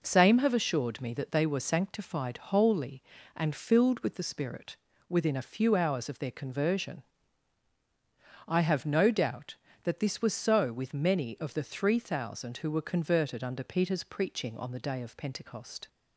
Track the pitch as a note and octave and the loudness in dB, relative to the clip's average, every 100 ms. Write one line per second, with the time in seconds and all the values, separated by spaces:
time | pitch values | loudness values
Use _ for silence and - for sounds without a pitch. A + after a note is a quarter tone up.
0 | - F#3 F#3 A#3+ C4+ A#3 - D#3+ A#2+ A2+ | 4 6 8 6 4 2 0 0 0 -4
1 | B2 A#2 - D#3 D#3 C#3 - E3 F#3+ - | -6 -6 0 2 2 0 0 -2 -2 -8
2 | - D#3 B2+ A#2+ - G3 A3+ G3 C3 C3+ | -6 -4 -4 -8 0 4 6 4 -2 -10
3 | _ - - - D#3 D3 - A#3 B3+ B3 | _ -20 -18 -4 -2 -4 2 4 4 2
4 | G#3+ - F3 - C3 A#2 - - _ _ | -4 -4 -8 -6 -8 -8 -14 -20 _ _
5 | _ F3 D#3 C3+ - - A3+ G3 E3 C3 | _ 0 2 -2 -6 0 2 4 2 0
6 | A#2+ C3+ C3+ - C3+ B2+ D3+ F#3+ - C3+ | -4 -6 -8 -6 -6 -2 0 0 -4 -12
7 | _ _ _ _ _ _ _ _ _ _ | _ _ _ _ _ _ _ _ _ _
8 | _ _ - - - E3 E3 D3 D3+ D3+ | _ _ -20 -20 0 2 4 2 2 4
9 | G#3 G#3+ C3+ A#2+ - - _ _ - E3+ | 4 4 0 -2 -14 -20 _ _ -6 -2
10 | G#3 - A3+ - - A3 C3+ A#2 C3 C#3 | -2 0 -2 0 2 2 2 -4 -6 0
11 | E3 F#3+ A#2+ - D3 - - - G3 A3+ | 0 0 -2 -6 -6 -6 -6 -2 0 0
12 | - C#3+ A2+ G#2+ A#2+ A#2+ D#3 D#3 - F3 | 0 -4 -4 -8 -10 -6 -4 -4 -2 -4
13 | D#3+ E3+ D3 A#2+ B2+ B2+ C3 F#3 F3+ F#3+ | 2 2 2 -4 -6 -6 -4 0 0 -2
14 | - - F#3+ - A#2+ A2 B2+ B2 C#3+ C3 | -6 -6 -4 -4 -8 -6 -8 -6 -4 -4
15 | A#2+ - C3+ - - A2+ - - - _ | -6 -8 -8 -8 -12 -14 -12 -16 -16 _
16 | _ | _